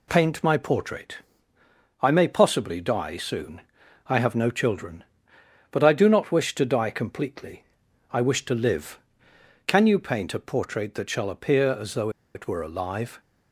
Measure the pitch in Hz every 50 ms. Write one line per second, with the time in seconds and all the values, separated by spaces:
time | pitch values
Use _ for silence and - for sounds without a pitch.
0 | _ _ - 175 165 160 151 - - 160 156 147 - - 143 101 - - - -
1 | - - - - _ _ _ _ _ _ _ _ _ _ _ _ _ _ _ _
2 | - 131 151 180 175 - - - - - - 135 104 - 85 90 90 - 117 98
3 | 78 78 82 - - - 120 90 - - 82 85 - _ _ _ _ _ _ _
4 | _ - 131 117 123 120 - 117 113 120 117 - - 120 101 - - 85 82 85
5 | - _ _ _ _ _ _ - _ _ _ _ _ _ - 143 147 151 151 151
6 | 196 214 220 208 - - 170 165 - - - - 139 123 139 120 113 107 - -
7 | 117 98 - - 147 127 _ - - 95 92 - _ _ _ _ _ _ _ _
8 | _ _ - 123 120 131 131 - - - 127 113 113 120 92 76 - - - _
9 | _ _ _ _ _ _ _ _ _ _ _ _ _ - - 196 220 220 202 185
10 | - - 123 110 92 78 - 110 _ - - 127 95 - - 113 107 104 _ -
11 | 101 - - 127 104 98 90 _ - - 143 135 139 135 135 107 107 101 - 123
12 | 107 110 107 _ _ _ _ - - - 98 85 78 80 82 90 90 90 95 107
13 | 117 120 - - _ _ _ _ _ _